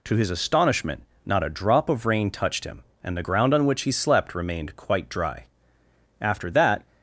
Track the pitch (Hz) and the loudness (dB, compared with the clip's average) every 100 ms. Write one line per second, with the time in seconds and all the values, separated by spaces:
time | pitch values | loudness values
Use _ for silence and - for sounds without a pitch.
0 | - 113 101 87 - 156 170 120 78 65 | 0 0 0 -2 0 2 4 2 -4 -8
1 | - _ - 98 78 78 95 131 151 131 | -14 _ -2 0 0 -2 2 4 2 -2
2 | 113 110 101 - 92 - - - - _ | 0 2 0 0 -4 -4 -8 -14 -20 _
3 | 90 87 87 95 127 147 139 127 135 127 | -6 -6 0 2 4 4 2 0 -2 -2
4 | - 120 - 87 87 85 76 - - 98 | 2 2 2 -6 -4 -4 -8 -12 -2 -2
5 | 73 95 82 - - _ _ _ _ _ | -2 -4 -4 -6 -18 _ _ _ _ _
6 | _ _ 107 104 90 120 156 104 - _ | _ _ -2 -2 0 2 4 2 -4 _